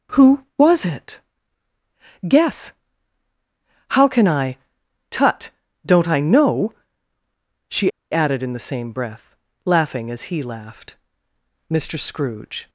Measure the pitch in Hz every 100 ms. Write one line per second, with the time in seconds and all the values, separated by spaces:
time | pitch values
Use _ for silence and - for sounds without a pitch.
0 | _ - 262 277 _ - 302 349 175 143
1 | - - _ _ _ _ _ _ _ _
2 | _ _ 175 285 330 - - _ _ _
3 | _ _ _ _ _ _ _ _ _ 262
4 | 269 254 196 147 131 143 _ _ _ _
5 | _ - 269 - - _ _ _ - 180
6 | 165 147 147 247 277 120 208 _ _ _
7 | _ _ _ _ _ _ _ - 196 _
8 | _ 165 151 131 127 123 - 131 120 117
9 | 120 104 _ _ _ _ - 170 151 127
10 | 117 120 - 165 123 113 107 - - _
11 | _ _ _ _ _ _ _ 160 - 156
12 | - - 135 110 - - -